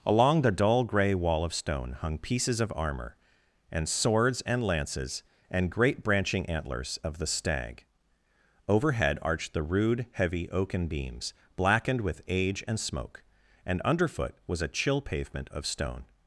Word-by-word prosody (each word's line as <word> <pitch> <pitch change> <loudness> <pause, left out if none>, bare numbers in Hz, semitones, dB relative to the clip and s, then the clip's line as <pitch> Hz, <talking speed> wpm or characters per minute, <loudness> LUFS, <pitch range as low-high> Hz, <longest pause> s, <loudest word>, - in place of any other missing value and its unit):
Along 125 +9 +6
the 125 -4 +5
dull 105 +7 +4
gray 100 -3 +3
wall 85 -3 +1
of 85 - -5
stone 65 -6 -3
hung 80 +5 -5
pieces 125 - 0
of 115 -3 0
armor, 70 -6 -5 0.5
and 80 -1 -2
swords 115 +6 +3
and 120 0 0
lances, 70 -8 -2 0.3
and 90 -1 0
great 120 - +3
branching 100 -4 +2
antlers 70 -6 -4
of 80 0 -6
the 80 - -4
stag. - - -2 0.8
Overhead 110 +4 +3
arched - - -2
the 80 - -1
rude, 110 +9 +1
heavy, 90 -2 -1
oaken 95 -1 -1
beams, 65 -6 -6 0.2
blackened 110 +7 +3
with 95 - -4
age 95 +2 0
and 110 -1 -1
smoke, - - -6 0.4
and 90 0 -1
underfoot 165 +4 +1
was - - -3
a - - 0
chill 140 0 +1
pavement 70 -2 -6
of - - -8
stone. - - -4
95 Hz, 155 wpm, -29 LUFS, 80-115 Hz, 0.8 s, Along